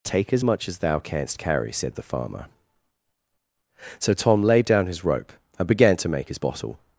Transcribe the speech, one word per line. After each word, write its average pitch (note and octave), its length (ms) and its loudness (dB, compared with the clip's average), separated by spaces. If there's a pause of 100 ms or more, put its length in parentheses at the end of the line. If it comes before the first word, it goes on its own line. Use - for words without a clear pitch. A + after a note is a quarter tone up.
"Take G2+ 300 -2
as B2 100 0
much A#2 280 0
as F2+ 100 -12
thou D#2 220 0
canst - 380 -6
carry," B1 340 -2
said - 240 -6
the - 60 -10
farmer. A1 440 -8 (1500)
So - 140 0
Tom G#2 300 4
laid A#2 220 4
down G2+ 220 4
his E2+ 160 -8
rope D2+ 300 -2 (260)
and F2+ 80 0
began G#2 300 6
to - 120 -4
make C#2 220 -4
his - 100 -10
bottle. B1+ 420 -8 (200)